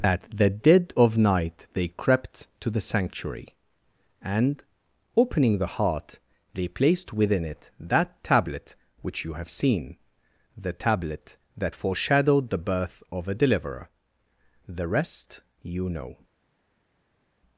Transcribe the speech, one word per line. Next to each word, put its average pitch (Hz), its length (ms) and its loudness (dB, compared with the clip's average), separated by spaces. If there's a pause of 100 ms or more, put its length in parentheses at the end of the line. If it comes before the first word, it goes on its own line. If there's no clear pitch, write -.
At 92 300 0
the 101 160 4
dead 160 480 6
of 117 180 6
night 95 580 2
they 90 160 -2
crept - 580 -2 (140)
to 113 100 -4
the 107 100 -2
Sanctuary, 82 680 -4 (720)
and, 113 420 0 (540)
opening 151 400 2
the 90 160 -4
Heart, 85 460 -4 (340)
they 90 160 -6
placed 160 420 0
within 104 320 2
it - 280 -10 (100)
that 131 420 -2
tablet 82 540 -2 (240)
which - 240 -8
you 80 80 -6
have 85 160 -10
seen, 104 480 0 (580)
the 95 180 -6
tablet 82 600 -4 (220)
that 87 180 -4
foreshadowed 139 760 0
the 95 80 -2
birth 92 520 -4
of 90 160 -6
a 98 80 -4
Deliverer. 90 540 -2 (800)
The 87 180 -6
rest - 540 -4 (220)
you 90 260 -4
know." 67 300 -8 (1400)